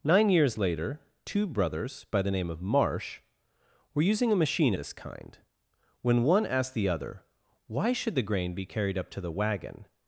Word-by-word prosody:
Nine 195 +8 +6
years 150 - +4
later, 95 - -2 0.2
two 205 +1 0
brothers 105 - -3
by 100 -3 +2
the 100 0 -2
name 90 -3 -1
of 80 +1 -8
Marsh 95 - 0 0.7
were 150 - +2
using 215 +6 +3
a 190 -5 +4
machine 145 - +3
this - - -5
kind, - - -14 0.6
when 120 -1 +4
one 185 - +5
asked 130 0 -1
the 100 -4 +1
other, 80 -6 -4 0.4
"Why 200 - 0
should 240 -3 -2
the 120 -6 0
grain 90 -4 -1
be 95 +1 -6
carried 100 -2 -2
up 90 - -5
to 100 - -7
the 85 -2 -5
wagon? 105 +1 -3
110 Hz, 185 wpm, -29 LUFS, 95-160 Hz, 0.7 s, Nine